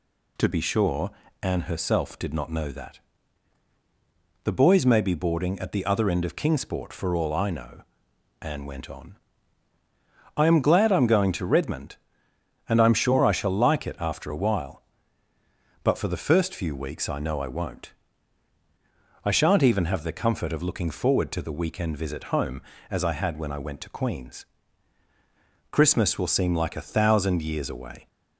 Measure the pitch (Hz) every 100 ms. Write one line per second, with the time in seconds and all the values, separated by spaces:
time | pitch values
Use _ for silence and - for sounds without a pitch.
0 | _ _ _ - 101 82 - 110 95 71
1 | 92 - - _ 95 90 76 85 - 104
2 | 76 - 76 76 71 80 76 67 64 -
3 | _ _ _ _ _ _ _ _ _ _
4 | _ _ _ _ - 90 147 190 127 113
5 | 95 82 87 82 90 95 92 101 95 101
6 | 107 90 85 - 151 151 - 76 - -
7 | 95 85 80 78 101 78 60 - - _
8 | _ _ _ _ 78 73 71 69 - 69
9 | 82 95 _ _ _ _ _ _ _ _
10 | _ _ - - 160 165 135 175 220 185
11 | 117 107 98 90 90 156 151 67 69 -
12 | _ _ _ _ _ _ - 117 113 110
13 | - 131 123 95 101 95 127 156 - -
14 | 82 - 78 76 101 101 67 - _ _
15 | _ _ _ _ _ _ _ _ - 92
16 | 98 85 - 175 175 - 87 69 67 73
17 | - 73 78 76 67 73 80 60 - _
18 | _ _ _ _ _ _ _ _ _ _
19 | _ _ 104 - 160 190 135 98 82 92
20 | 80 - 117 110 80 80 87 - 85 -
21 | 127 131 78 - 80 78 82 - 82 73
22 | 78 71 - 156 76 64 - - - 95
23 | 85 78 92 78 76 73 71 69 - -
24 | 131 78 64 - - _ _ _ _ _
25 | _ _ _ _ _ _ _ - 147 -
26 | 104 - 92 - 90 85 80 78 - 110
27 | 107 107 95 90 78 78 69 62 62 -
28 | _ _ _